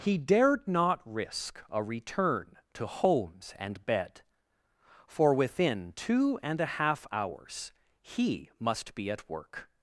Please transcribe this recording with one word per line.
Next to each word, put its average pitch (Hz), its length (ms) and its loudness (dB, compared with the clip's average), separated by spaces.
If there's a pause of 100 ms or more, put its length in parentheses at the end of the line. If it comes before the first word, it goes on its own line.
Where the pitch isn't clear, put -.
He 202 140 2
dared 220 500 4
not 175 380 2
risk - 640 -8
a 107 140 0
return 117 720 -2 (160)
to 113 140 -6
homes 98 720 0
and 98 260 -8
bed, 104 360 -2 (880)
for 147 280 4
within 123 600 0
two 262 460 0
and 156 200 -4
a 165 40 2
half 151 460 -2
hours - 640 -6 (280)
he 165 480 -2 (100)
must 113 360 -2
be 101 160 -4
at - 180 -8
work. - 400 -12 (140)